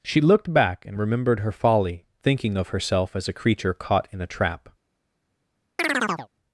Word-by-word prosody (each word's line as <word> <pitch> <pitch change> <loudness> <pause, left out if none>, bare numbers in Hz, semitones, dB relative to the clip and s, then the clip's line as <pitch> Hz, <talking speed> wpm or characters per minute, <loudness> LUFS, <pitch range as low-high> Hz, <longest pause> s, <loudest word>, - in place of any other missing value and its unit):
She 155 - +2
looked 190 +3 +5
back 95 - +3
and 100 - -10
remembered 115 +1 0
her 110 0 -2
folly, 95 -7 +1 0.2
thinking 125 -7 +1
of 95 -1 -3
herself 95 0 -1
as 95 - -4
a - - -4
creature 100 -5 0
caught - - -1
in 95 - -10
a 90 - -6
trap. - - -3
105 Hz, 155 wpm, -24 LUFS, 95-120 Hz, 0.2 s, looked